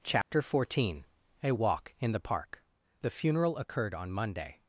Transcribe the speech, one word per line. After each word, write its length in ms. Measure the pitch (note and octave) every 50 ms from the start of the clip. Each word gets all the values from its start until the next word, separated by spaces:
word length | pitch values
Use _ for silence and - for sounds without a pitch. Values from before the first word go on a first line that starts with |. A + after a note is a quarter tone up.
| -
CHAPTER 380 | - - A2+ G2 _ - D#3
fourteen 640 | C#3 - - C#3 B2 - - C#3+ B2 G2 D#2+ D2 - _ _ _ _ _ _ _ -
A 80 | C#3
WALK 420 | B2+ G#2+ A2+ G#2 E2+ - - - - _
IN 120 | C3 A#2
THE 80 | G#2+ G#2
PARK 440 | _ - G#2+ D#2+ D2 _ - - _ _ _ _ _ _ _ _
THE 80 | - B2
funeral 480 | - - - D#3 D3+ E3 E3+ E3+ D#3 C3
occurred 360 | B2 - - - A2+ G2+ F2
on 160 | E2+ F2+ F2+
Monday. 460 | F#2+ G2 A2+ G#2+ F#2 F2 D2+ C2+ - _ _